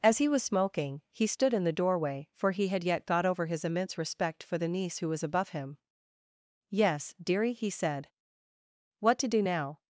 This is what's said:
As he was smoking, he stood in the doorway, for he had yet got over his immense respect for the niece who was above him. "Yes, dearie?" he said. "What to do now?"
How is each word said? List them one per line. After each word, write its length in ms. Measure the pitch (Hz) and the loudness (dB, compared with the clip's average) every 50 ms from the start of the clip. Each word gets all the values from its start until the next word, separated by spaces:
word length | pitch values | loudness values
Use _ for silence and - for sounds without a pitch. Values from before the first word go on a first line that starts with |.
| - | 6
As 140 | 220 226 | 6 6
he 100 | - 285 | 6 2
was 140 | 294 294 262 | 2 2 0
smoking, 600 | - - 202 185 190 196 - 170 147 139 139 147 _ _ | 0 0 0 2 2 0 0 -4 -4 -4 -6 -10 _ _
he 160 | _ - 220 | _ 0 0
stood 260 | 214 - - 262 262 233 | 0 2 2 2 2 2
in 100 | 202 180 | 2 2
the 80 | 170 | 0
doorway, 580 | 160 175 180 185 185 175 156 143 139 139 151 _ _ | 0 2 0 2 2 0 0 -2 -4 -6 -10 _ _
for 180 | _ - 196 | _ 0 0
he 180 | 180 196 202 185 | 2 0 -2 0
had 140 | 196 190 180 | 0 -2 0
yet 220 | 180 170 165 _ | 0 -2 -2 _
got 200 | - 175 170 175 | 0 0 2 2
over 200 | 185 180 175 170 | 0 0 0 -2
his 180 | 160 170 156 - | -2 -2 -4 -2
immense 340 | 165 165 175 190 185 - | -2 -2 -2 -4 -4 -4
respect 440 | - 160 - - - 185 165 156 _ | -6 -6 -6 -4 -4 -4 -4 -4 _
for 160 | - - 180 | -8 -6 -4
the 100 | 165 170 | -2 -2
niece 300 | 165 175 190 190 170 - | -2 -2 -2 -4 -4 -4
who 100 | - 175 | -4 -4
was 140 | 160 160 156 | -4 -2 -4
above 280 | - 147 160 180 190 - | -4 -2 -2 -2 -2 -2
him. 280 | - 151 135 139 147 _ _ _ _ _ _ _ _ _ _ _ _ _ _ _ _ _ _ _ | -8 -10 -10 -10 -12 _ _ _ _ _ _ _ _ _ _ _ _ _ _ _ _ _ _ _
"Yes, 440 | 196 196 214 185 151 147 - - - - | 2 4 4 4 4 0 -6 -12 -14 -8
dearie?" 320 | 170 - 180 196 220 240 240 | -2 0 0 2 2 0 -2
he 160 | - 226 202 | -2 -4 -4
said. 400 | - - - 160 147 143 143 _ _ _ _ _ _ _ _ _ _ _ _ _ _ _ _ _ _ _ | -4 -2 -2 -2 -2 -4 -8 _ _ _ _ _ _ _ _ _ _ _ _ _ _ _ _ _ _ _
"What 200 | 208 220 233 - | 2 2 2 4
to 80 | 269 | 0
do 160 | 233 220 220 | 0 2 2
now?" 380 | 202 185 180 165 143 139 151 _ _ _ _ | 2 2 0 -2 -2 -4 -8 _ _ _ _